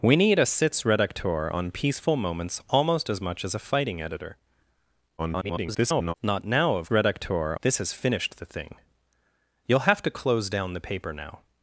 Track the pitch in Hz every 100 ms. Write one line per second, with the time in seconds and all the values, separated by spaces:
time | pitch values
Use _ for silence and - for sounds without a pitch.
0 | 117 151 214 190 127 - - - 113 107
1 | 101 - 95 80 78 85 90 - 143 -
2 | - 147 92 85 87 - - 135 156 165
3 | - 98 92 85 95 104 - 139 135 85
4 | 80 80 85 - _ _ _ _ _ _
5 | _ - 82 85 95 85 85 - 113 160
6 | 85 85 104 98 101 127 165 98 82 107
7 | 107 - - 90 78 80 127 - 92 -
8 | 127 107 - - - 85 73 - _ _
9 | _ _ _ _ _ _ - 131 196 202
10 | 156 - 135 117 98 101 92 90 - 95
11 | 85 73 73 - _ _